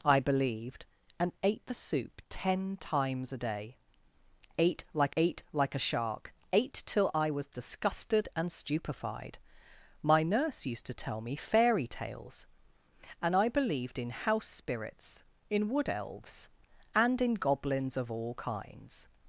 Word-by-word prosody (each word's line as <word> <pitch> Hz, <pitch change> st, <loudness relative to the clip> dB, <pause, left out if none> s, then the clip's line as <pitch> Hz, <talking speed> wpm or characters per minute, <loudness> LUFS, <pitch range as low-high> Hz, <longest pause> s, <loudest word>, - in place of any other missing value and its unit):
I 140 Hz, -2 st, +7 dB
believed, 130 Hz, -3 st, -1 dB, 0.3 s
and 175 Hz, +1 st, +1 dB
ate 200 Hz, +2 st, +1 dB
the 250 Hz, -, -4 dB
soup -, -, +1 dB
ten 190 Hz, +1 st, -2 dB
times 130 Hz, -4 st, 0 dB
a 130 Hz, -, -6 dB
day, 110 Hz, 0 st, -6 dB, 0.8 s
ate 170 Hz, +1 st, +3 dB
like 145 Hz, -3 st, +1 dB
ate 165 Hz, +1 st, +2 dB
like 140 Hz, -2 st, 0 dB
a 135 Hz, -3 st, 0 dB
shark, 115 Hz, -3 st, -1 dB, 0.2 s
ate 235 Hz, +9 st, +3 dB
till 200 Hz, -2 st, +3 dB
I 155 Hz, 0 st, +1 dB
was 145 Hz, -1 st, -2 dB
disgusted 205 Hz, -, +5 dB
and 165 Hz, +2 st, 0 dB
stupefied. 150 Hz, -4 st, -3 dB, 0.6 s
My 155 Hz, +1 st, +5 dB
nurse 240 Hz, -, +1 dB
used 120 Hz, -3 st, -4 dB
to 125 Hz, -, -5 dB
tell 110 Hz, -1 st, -3 dB
me 120 Hz, +5 st, -6 dB
fairy 220 Hz, -, +3 dB
tales, -, -, -5 dB, 0.8 s
and 170 Hz, +2 st, +1 dB
I 205 Hz, +4 st, +5 dB
believed 150 Hz, -, -1 dB
in 120 Hz, -1 st, -4 dB
house 215 Hz, -, 0 dB
spirits, -, -, -3 dB, 0.3 s
in 210 Hz, 0 st, +1 dB
wood 285 Hz, +2 st, 0 dB
elves, -, -, -2 dB, 0.5 s
and 245 Hz, +3 st, +5 dB
in 240 Hz, -2 st, +2 dB
goblins 135 Hz, -5 st, 0 dB
of 125 Hz, -2 st, -3 dB
all 115 Hz, +1 st, -5 dB
kinds. -, -, -6 dB
150 Hz, 145 wpm, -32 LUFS, 130-205 Hz, 0.8 s, I